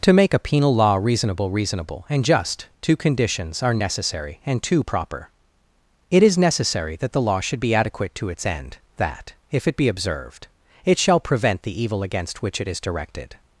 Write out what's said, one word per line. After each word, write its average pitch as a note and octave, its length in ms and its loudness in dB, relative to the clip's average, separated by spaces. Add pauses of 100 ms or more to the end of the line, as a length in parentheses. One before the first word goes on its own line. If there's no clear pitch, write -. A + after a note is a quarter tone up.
'To F#3+ 120 6
make F#3+ 200 6
a C#3+ 60 2
penal C#3+ 340 2
law G#2+ 220 4
reasonable G2+ 560 0
reasonable F#2+ 580 -4
and C#3 160 0
just, - 400 0 (160)
two D#3+ 160 2
conditions A#2 640 -2
are B2 120 2
necessary, F2+ 680 -4
and B2+ 200 -2
two E3 200 2
proper. - 460 -6 (800)
It F#3 140 6
is F#3+ 160 6
necessary G2 560 0
that B2 180 -6
the C#3+ 80 2
law G#2 180 0
should A#2+ 200 -6
be A2+ 160 2
adequate A2 400 0
to G#2 140 -6
its F2 140 -8
end; C#2 360 -6 (180)
that, - 360 -4 (180)
if C#3 160 0
it D#3+ 100 0
be D3 100 2
observed, F#2 600 -4 (380)
it F#3 120 4
shall F3 220 4
prevent A2+ 420 0
the G#2+ 220 -6
evil G#2 180 -2
against F#2 400 -6
which G2+ 180 -4
it G2 80 -4
is F2+ 120 -6
directed. D2+ 560 -8 (240)